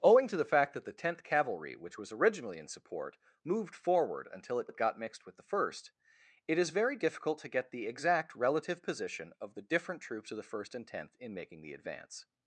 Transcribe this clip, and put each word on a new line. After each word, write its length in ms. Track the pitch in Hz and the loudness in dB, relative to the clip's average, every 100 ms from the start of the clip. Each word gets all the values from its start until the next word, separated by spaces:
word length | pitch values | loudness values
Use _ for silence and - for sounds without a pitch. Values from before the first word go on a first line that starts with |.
Owing 240 | 175 247 254 | 12 10 8
to 80 | 180 | -2
the 80 | |
fact 280 | 139 147 139 | 4 4 4
that 120 | 127 | -2
the 80 | 107 | -10
Tenth 280 | - 170 170 | -4 -4 -4
Cavalry, 540 | - 147 135 90 73 | 2 2 2 -2 -8
which 240 | 60 85 - | -10 -12 -10
was 120 | 98 | -10
originally 460 | 110 202 196 113 82 | 2 2 2 -8 -10
in 100 | 73 | -12
support, 500 | 92 _ 82 69 - _ _ | -16 _ -6 -6 -10 _ _
moved 320 | 151 214 190 | -4 -2 -2
forward 520 | - - 180 127 69 - | -4 2 2 2 -4 -8
until 240 | 92 - 123 | -14 -4 -4
it 140 | |
it 140 | 113 - | -4 0
got 200 | 113 110 | 0 0
mixed 280 | 113 - - | -10 -10 -20
with 100 | - | -20
the 60 | |
First, 500 | _ 202 107 - - _ _ _ - _ - | _ 0 0 -4 -16 _ _ _ -20 _ -2
it 120 | 160 | 2
is 120 | 170 | 2
very 260 | 170 240 269 | 2 0 2
difficult 420 | 160 - 156 156 | -2 0 -4 -4
to 80 | 127 | -2
get 240 | 127 - | -4 -4
the 140 | 123 110 | -6 -6
exact 480 | 123 170 170 - | -2 2 2 0
relative 480 | 107 123 151 165 170 | 0 2 2 -2 -6
position 520 | - 110 92 - 85 - | -4 -4 -4 -6 -10 -10
of 160 | 104 | -12
the 60 | 101 | -12
different 400 | 101 170 - 165 | 0 0 0 -10
troops 300 | - 110 - | -8 -10 -6
of 80 | 107 | -10
the 40 | |
First 320 | - 107 101 | -6 -8 -8
and 140 | 123 110 | -10 -8
Tenth 260 | 92 76 _ | -10 -10 _
in 140 | 123 | -10
making 260 | 95 78 80 | -10 -10 -14
the 140 | 78 | -14
advance. 540 | 69 87 69 60 - - _ | -10 -10 -10 -12 -16 -18 _